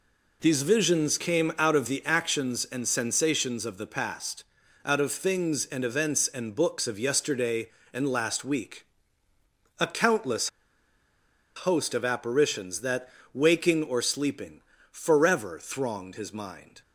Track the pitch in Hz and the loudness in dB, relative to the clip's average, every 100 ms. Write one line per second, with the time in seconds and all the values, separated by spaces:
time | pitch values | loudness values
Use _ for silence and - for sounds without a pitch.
0 | _ _ _ _ 160 143 143 226 175 170 | _ _ _ _ 2 4 4 4 4 2
1 | 151 - - 170 160 160 156 151 117 135 | 2 0 0 0 0 2 4 4 2 -4
2 | 151 165 160 147 127 117 - 127 113 - | 2 0 2 -2 -2 -4 -6 -6 -2 -2
3 | 117 - 160 139 131 120 110 95 107 139 | 0 0 2 0 -2 -4 -8 -8 -8 -4
4 | 113 82 - - - _ _ _ - 143 | -6 -6 -10 -12 -18 _ _ _ -2 0
5 | 139 - 185 185 170 139 - 135 123 127 | 0 -2 -2 0 0 -2 -2 -4 -2 -2
6 | 156 139 - 135 113 104 170 - - 104 | 0 0 -2 -4 -6 0 0 0 -6 -2
7 | 131 139 - 127 120 113 110 _ _ 123 | -2 -2 -2 -2 0 -2 -4 _ _ -4
8 | 139 127 113 - 127 143 - - _ _ | -2 0 -2 -4 -4 -4 -4 -16 _ _
9 | _ _ _ _ _ _ _ - 170 - | _ _ _ _ _ _ _ -4 -2 2
10 | 226 220 135 107 - _ _ _ _ _ | 2 2 0 -2 -4 _ _ _ _ _
11 | _ _ _ _ _ - 180 165 - 123 | _ _ _ _ _ -4 0 0 0 -2
12 | 123 120 117 127 147 113 92 90 127 127 | -2 -2 0 2 2 0 -8 -6 -2 -4
13 | - - - 127 156 170 175 160 156 123 | -6 -20 -14 2 4 6 4 2 0 0
14 | - - 143 - 90 - _ _ _ - | 0 0 -2 -4 -12 -14 _ _ _ -6
15 | - 151 165 175 101 82 - 135 127 101 | 4 6 6 4 -2 -10 -10 -4 -4 -4
16 | 92 92 95 104 98 82 - - _ | -10 -10 -8 -8 -10 -12 -20 -20 _